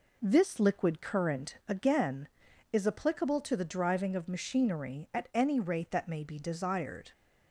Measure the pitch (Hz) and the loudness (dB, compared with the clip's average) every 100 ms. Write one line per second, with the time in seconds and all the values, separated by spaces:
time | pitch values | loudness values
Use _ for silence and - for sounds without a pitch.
0 | _ _ 202 269 392 - 202 - 180 160 | _ _ 4 6 4 4 2 4 0 0
1 | - 202 170 135 143 - - 190 269 294 | -2 0 2 0 -6 -14 -6 0 2 4
2 | 156 135 147 _ - - _ 214 202 - | 0 -4 -10 _ -20 -20 _ 0 0 0
3 | 302 320 269 294 285 208 175 185 175 185 | -2 0 0 0 0 -2 -2 0 2 2
4 | 190 185 170 180 - 262 247 160 135 135 | 0 -4 -4 -8 -2 2 2 0 -4 -8
5 | - - - 233 277 277 175 165 170 175 | -6 -8 -2 0 2 2 0 -2 -2 -4
6 | - 156 151 151 170 165 185 190 147 87 | -4 -8 -6 -8 -6 -4 -2 -2 -4 -10
7 | - _ _ _ _ | -16 _ _ _ _